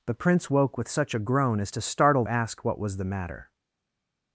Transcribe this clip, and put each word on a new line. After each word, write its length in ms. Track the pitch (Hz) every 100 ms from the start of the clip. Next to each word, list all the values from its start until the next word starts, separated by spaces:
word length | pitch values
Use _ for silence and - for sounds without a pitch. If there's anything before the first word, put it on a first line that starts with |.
| -
The 80 |
prince 340 | 113 180 180 -
woke 300 | 139 139 -
with 100 | 113
such 240 | - 143
a 60 | 113
groan 400 | 107 135 135 107
as 120 | 101
to 100 | 123
startle 420 | - - 147 139 107
asked 360 | 117 113 -
what 160 | 117 -
was 180 | 104 95
the 80 |
matter. 460 | 95 98 87 65 - _ _ _ _ _ _ _ _